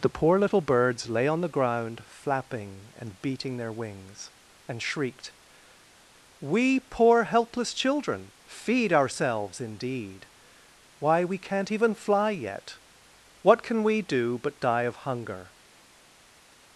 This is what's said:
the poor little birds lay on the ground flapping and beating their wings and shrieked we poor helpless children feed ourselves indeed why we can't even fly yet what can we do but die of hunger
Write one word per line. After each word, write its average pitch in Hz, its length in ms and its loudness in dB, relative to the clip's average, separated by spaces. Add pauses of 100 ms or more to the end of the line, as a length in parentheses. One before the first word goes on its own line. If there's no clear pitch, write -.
the - 80 2
poor 170 300 2
little 202 220 2
birds 123 480 2
lay 117 180 2
on 160 140 0
the - 140 -4
ground 117 520 -2
flapping 107 920 -6
and 107 240 -14
beating 131 360 -6
their 117 140 -6
wings 104 600 -12 (360)
and 117 140 -8
shrieked - 500 -6 (1080)
we 247 400 0
poor 233 440 4
helpless 226 500 0
children 139 580 -2 (140)
feed 220 480 0
ourselves 120 680 0
indeed 110 680 -8 (720)
why 165 260 4
we 185 120 -4
can't 196 340 -4
even 220 220 2
fly 208 360 0
yet 117 480 -8 (640)
what 226 200 8
can 226 220 0
we 220 160 2
do 123 380 0
but - 240 -4
die 120 220 2
of 120 200 -4
hunger 107 480 -8 (1200)